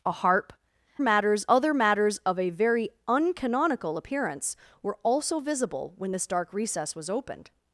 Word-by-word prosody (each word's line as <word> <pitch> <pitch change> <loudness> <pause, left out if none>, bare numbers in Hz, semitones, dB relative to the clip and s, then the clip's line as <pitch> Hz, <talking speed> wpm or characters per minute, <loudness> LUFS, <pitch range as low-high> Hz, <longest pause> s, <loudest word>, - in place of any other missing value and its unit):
A - - +2
harp, - - +2 0.5
matters 210 -5 +3
other 270 +6 +5
matters 210 -5 +3
of 185 0 +1
a 180 -1 0
very 225 +4 +1 0.2
uncanonical 255 - +1
appearance, 275 - -3 0.3
were 205 +1 -4
also 295 +8 +1
visible 280 - -4
when 190 -1 -5
this 185 -2 -2
dark 175 -2 -3
recess 195 -8 -3
was 160 +1 -9
opened. 245 +7 -7
215 Hz, 145 wpm, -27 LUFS, 190-265 Hz, 0.5 s, other